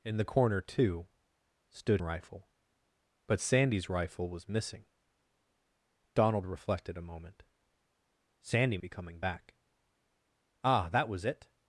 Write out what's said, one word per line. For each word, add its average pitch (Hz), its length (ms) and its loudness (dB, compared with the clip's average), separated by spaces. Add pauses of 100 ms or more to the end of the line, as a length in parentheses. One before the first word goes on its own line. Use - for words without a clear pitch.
In 110 140 -2
the 107 80 2
corner, 110 360 4
too, 90 460 0 (600)
stood 101 320 0
rifle. 87 480 -8 (800)
But 104 140 2
Sandy's 127 500 2
rifle 90 400 -4
was 87 180 -10
missing. 107 380 -4 (1300)
Donald 110 320 4
reflected 92 500 -4
a 87 60 -10
moment. 85 420 -14 (960)
Sandy 117 420 0
be 90 80 -12
coming 85 320 -12
back. 90 360 -4 (1080)
Ah, 113 260 2
that 117 200 0
was 92 160 -6
it! - 240 -6 (200)